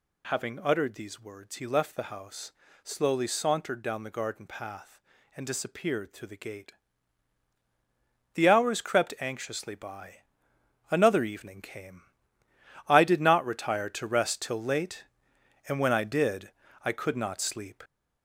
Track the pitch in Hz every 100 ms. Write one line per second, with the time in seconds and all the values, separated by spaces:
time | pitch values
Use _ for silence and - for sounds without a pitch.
0 | _ _ - 131 120 131 143 156 139 110
1 | 104 - 107 98 98 - 120 135 151 -
2 | 113 104 98 - - _ _ _ - -
3 | 143 131 123 - 160 156 - 120 117 110
4 | 107 117 110 110 104 - 110 101 - -
5 | _ _ _ - 135 127 - - 170 120
6 | 98 - 107 104 113 104 101 _ _ _
7 | _ _ _ _ _ _ _ _ _ _
8 | _ _ _ - 170 214 240 226 - 190
9 | 165 - 131 135 - 117 - 101 101 98
10 | 92 - _ _ _ _ _ _ _ 165
11 | 214 196 110 104 101 98 - - 95 92
12 | _ _ _ _ _ _ - - - 147
13 | 170 170 160 170 127 113 - 104 104 -
14 | 113 117 113 - - 113 117 143 180 -
15 | - _ _ _ _ _ - 139 135 113
16 | 107 143 135 95 95 _ _ - 120 -
17 | - 127 104 92 - 113 98 - - _
18 | _ _